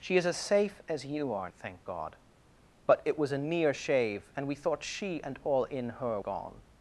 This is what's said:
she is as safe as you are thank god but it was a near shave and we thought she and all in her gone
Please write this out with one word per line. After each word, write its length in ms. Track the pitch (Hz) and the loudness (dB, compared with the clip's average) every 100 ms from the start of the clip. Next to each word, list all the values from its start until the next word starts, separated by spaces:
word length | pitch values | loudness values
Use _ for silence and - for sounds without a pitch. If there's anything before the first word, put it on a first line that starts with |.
she 160 | - 185 | 4 4
is 80 | |
as 100 | 175 | 4
safe 460 | 165 - 202 208 - - | 0 2 4 4 -2 -6
as 160 | 156 | -4
you 260 | 135 147 143 | -2 -2 0
are 180 | 101 90 - | -2 -4 -8
thank 300 | 110 90 | -12 -10
god 320 | - 87 78 - - _ - - - _ - | -8 -6 -6 -10 -20 _ -20 -20 -20 _ 4
but 120 | 131 | 4
it 120 | 151 147 | 4 0
was 140 | 139 | 0
a 80 | 139 | 0
near 340 | 147 170 156 | 0 2 2
shave 600 | 131 - 135 113 101 - - | 2 2 2 2 -2 -8 -6
and 120 | 139 | -6
we 80 | 139 | -2
thought 260 | 175 147 | -2 -2
she 400 | - - 202 160 | -4 -6 -4 -4
and 160 | 139 131 | -6 -6
all 220 | 160 135 120 | 2 2 2
in 220 | 139 120 | -2 -4
her 320 | 107 123 104 | -4 -2 -2
gone 440 | 98 95 87 101 - - | -2 -6 -6 -14 -20 -20